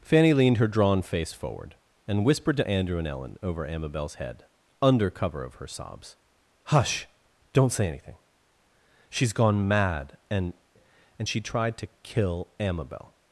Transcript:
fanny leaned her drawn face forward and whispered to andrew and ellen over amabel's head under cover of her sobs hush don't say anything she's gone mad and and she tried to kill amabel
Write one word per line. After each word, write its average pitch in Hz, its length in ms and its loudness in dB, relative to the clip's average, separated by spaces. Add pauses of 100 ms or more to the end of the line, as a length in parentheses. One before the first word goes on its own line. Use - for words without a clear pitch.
fanny 160 320 6
leaned 127 240 6
her 113 100 4
drawn 101 340 4
face 85 300 -4
forward 53 460 -12 (300)
and 104 180 0
whispered 151 320 2
to 135 100 -2
andrew 92 320 0
and 82 100 -4
ellen 65 360 -10
over 82 240 -4
amabel's 76 480 -6
head 60 300 -12 (360)
under 120 300 4
cover 76 320 -6
of 64 120 -14
her 67 120 -14
sobs - 500 -16 (480)
hush - 420 0 (460)
don't 131 180 4
say 101 160 -2
anything - 300 -10 (920)
she's 120 240 -2
gone 104 340 4
mad 92 500 0 (120)
and 92 240 -2 (680)
and 110 100 -6
she 113 140 -4
tried 113 360 -4
to - 100 -12 (160)
kill 90 560 -2
amabel 85 580 -6 (140)